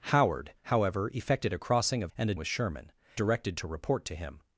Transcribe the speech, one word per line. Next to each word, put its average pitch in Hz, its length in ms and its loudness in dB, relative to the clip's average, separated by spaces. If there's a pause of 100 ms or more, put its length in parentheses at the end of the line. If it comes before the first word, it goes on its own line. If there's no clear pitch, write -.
Howard, 95 480 2 (100)
however, 101 500 2
effected 120 400 0
a 87 60 -4
crossing 120 420 2
of 87 140 -4
And 110 140 0
a 101 40 2
with 78 140 -4
Sherman, 87 420 -4 (240)
directed 104 440 0
to - 80 -8
report 82 400 -2
to 82 100 -8
him. 76 240 -10 (160)